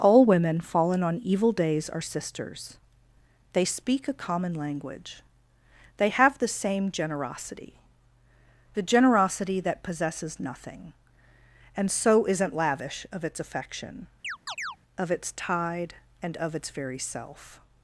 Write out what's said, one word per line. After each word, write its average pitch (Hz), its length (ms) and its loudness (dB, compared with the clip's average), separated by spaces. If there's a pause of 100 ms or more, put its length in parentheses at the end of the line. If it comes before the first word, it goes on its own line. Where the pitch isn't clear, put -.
All 233 240 10
women 170 380 4
fallen 180 420 2
on 170 160 0
evil 214 320 2
days 156 380 0
are 165 120 -6
sisters; - 760 -10 (720)
they 180 120 4
speak - 440 -2
a 285 60 -4
common 175 400 -4
language; 147 720 -8 (720)
they 208 140 2
have 269 300 4
the 240 80 0
same 196 440 -2
generosity 143 920 -8 (960)
the 208 60 -2
generosity 196 760 4
that 175 220 -4
possesses 160 580 -6
nothing, - 540 -12 (840)
and 196 160 0
so 220 360 4
isn't 185 280 0
lavish 151 560 -2
of 165 140 -6
its 156 160 -6
affection, - 680 -10 (920)
of 180 120 -4
its - 220 -4
tide, 170 640 -4 (280)
and 170 140 -6
of 160 180 -4
its 147 140 -6
very 131 300 -8
self. - 600 -12 (260)